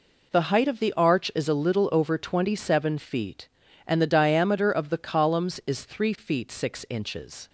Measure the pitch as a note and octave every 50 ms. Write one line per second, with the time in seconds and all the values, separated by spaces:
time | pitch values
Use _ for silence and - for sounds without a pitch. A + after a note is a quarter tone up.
0 | _ _ _ _ _ _ - F3 D#3+ D3+ F#3+ A3 C4 C#4+ B3+ A3 A3 G#3+ - -
1 | E3+ E3 F3 F#3+ - - - D#3+ C#3+ D3+ D3+ C#3+ D3 F3 F#3 G3+ G3+ - - D#3+
2 | D#3 D#3+ D#3+ D#3 - - - F3 F3+ G3+ G#3+ G3 - - E3 D3+ D3 D#3 D#3 D3
3 | - - - B2 G#2+ F#2+ - - - _ _ _ _ _ - _ _ - E3 E3
4 | D#3+ D#3 E3 D#3 D3+ D3+ D3+ D#3+ F3 G3 G#3 F#3+ G3+ G#3 - - D3+ C#3+ E3 D#3+
5 | - - - D#3+ D3+ D#3 E3 E3+ F3 F#3 - - _ - C#3 - - _ - -
6 | G#3+ A3 G#3 - - - D3 B2+ G#2+ - - - - B2 - - - _ B2 A2
7 | G#2 - - F2 C2+ B1 - - - _